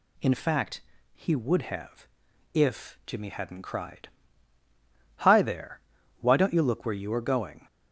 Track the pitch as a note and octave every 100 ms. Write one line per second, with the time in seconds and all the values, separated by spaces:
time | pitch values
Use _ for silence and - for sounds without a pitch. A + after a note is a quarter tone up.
0 | _ - C3 B2+ - D3 G#2+ - - -
1 | _ _ - C#3+ A2+ E3+ B2 F2 - -
2 | - _ _ _ _ D#3 C#3+ A2 - -
3 | - G#2+ G#2 - F#2+ F#2+ - G2+ E2 D#2
4 | - _ _ _ _ _ _ _ _ _
5 | _ _ F#3 G#3+ A2 F2 - - _ _
6 | _ _ A#2+ C#3 F#3+ E3+ C#3 A2+ A#2 G2+
7 | G2+ A#2 A#2 C3 F2 D2 - _ _